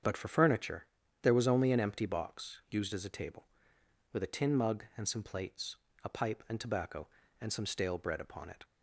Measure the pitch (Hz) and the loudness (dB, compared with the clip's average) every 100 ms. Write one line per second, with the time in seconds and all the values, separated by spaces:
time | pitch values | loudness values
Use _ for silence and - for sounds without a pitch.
0 | 110 - - - 160 120 - 85 - _ | 0 -2 -2 6 6 6 -2 -10 -12 _
1 | _ _ 127 120 123 127 131 123 104 - | _ _ 6 6 6 4 4 4 2 -2
2 | 101 87 - - - - _ 107 98 104 | -2 -2 -4 -10 -14 -16 _ -4 -2 -6
3 | 98 - 76 - _ _ _ _ _ _ | -8 -8 -10 -10 _ _ _ _ _ _
4 | _ 107 95 - 143 143 113 107 - - | _ -4 -4 0 2 4 2 0 -6 -6
5 | 104 117 101 95 95 - - - _ _ | -4 -4 -6 -8 -8 -10 -12 -12 _ _
6 | - - 113 107 - 113 117 104 80 76 | -12 -2 -2 -2 -6 -6 -2 -2 -2 -8
7 | 76 _ _ _ 113 - 104 - 92 87 | -12 _ _ _ -6 -4 -4 -2 -2 -2
8 | 87 80 - - 80 - - _ | -4 -4 -8 -12 -14 -16 -20 _